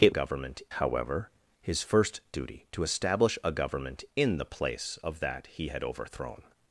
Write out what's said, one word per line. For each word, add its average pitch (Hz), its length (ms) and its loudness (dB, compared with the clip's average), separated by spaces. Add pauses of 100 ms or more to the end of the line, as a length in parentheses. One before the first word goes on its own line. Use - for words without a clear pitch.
It 104 140 8
government, 67 500 -2 (100)
however, 62 580 0 (320)
his - 220 -2
first - 380 2 (120)
duty - 400 -6
to 85 100 -2
establish 98 640 2
a 82 80 2
government 69 500 -2 (140)
in 123 220 4
the 65 80 -2
place - 560 -4
of 80 180 -4
that 65 240 -4
he 78 240 -6
had 67 140 -4
overthrown. 62 580 -6 (300)